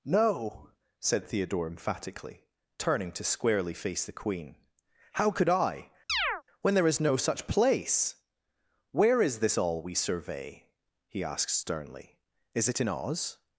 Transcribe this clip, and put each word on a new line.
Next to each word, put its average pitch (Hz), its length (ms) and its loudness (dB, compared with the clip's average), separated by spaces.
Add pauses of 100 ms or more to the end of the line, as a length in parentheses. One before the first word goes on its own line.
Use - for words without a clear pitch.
"No!" 160 680 0 (280)
said - 280 0
Theodore 92 400 0
emphatically, - 800 -8 (320)
turning 107 320 -2
to - 120 -10
squarely 95 520 0
face - 280 -4
the - 80 -8
Queen. 87 440 -6 (580)
"How 214 160 2
could 185 200 2
I, 131 420 0 (680)
when 196 140 2
there 180 120 6
is 156 140 2
no 139 160 4
such - 300 -2
place. - 720 2 (760)
Where 220 320 4
is 127 160 0
this 107 180 2
All 85 240 2
we 87 140 -8
survey?" 80 760 -4 (380)
he 95 160 -4
asked 73 320 -4
sternly. 71 640 -8 (340)
"Is 117 160 0
it 123 100 -2
in 117 100 2
Oz?" 90 500 -4 (200)